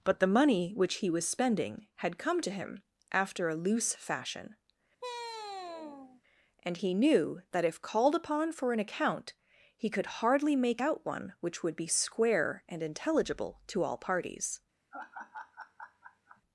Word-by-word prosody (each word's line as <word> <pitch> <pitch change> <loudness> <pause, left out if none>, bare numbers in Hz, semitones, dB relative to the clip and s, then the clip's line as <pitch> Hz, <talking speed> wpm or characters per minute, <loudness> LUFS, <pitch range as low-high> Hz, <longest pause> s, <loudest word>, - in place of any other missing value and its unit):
But 190 - +2
the 185 - +6
money 205 - +5
which 185 -5 +2
he 195 - -1
was 170 0 +1
spending 230 -3 0
had 175 -1 -3
come 335 +3 0
to - - -3
him 200 +3 -9 0.3
after 190 -2 +1
a 160 - -2
loose 220 +8 +2
fashion, - - -6 2.1
and 175 -1 -4
he 185 -1 -1
knew 230 - +4
that 175 -1 +1
if 165 -1 +1
called 275 +9 +3
upon 315 -1 -1
for 255 -6 -1
an 230 - +1
account, 300 - -2 0.4
he 220 - -3
could 190 -2 -1
hardly 280 +5 +3
make 245 -2 +2
out 300 +4 0
one 200 - -6
which 170 0 -5
would 165 -2 -2
be 165 -1 -6
square 225 +6 +3
and 170 -2 -9
intelligible 160 - -1
to - - 0
all - - -3
parties. - - -3
215 Hz, 145 wpm, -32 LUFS, 175-260 Hz, 2.1 s, the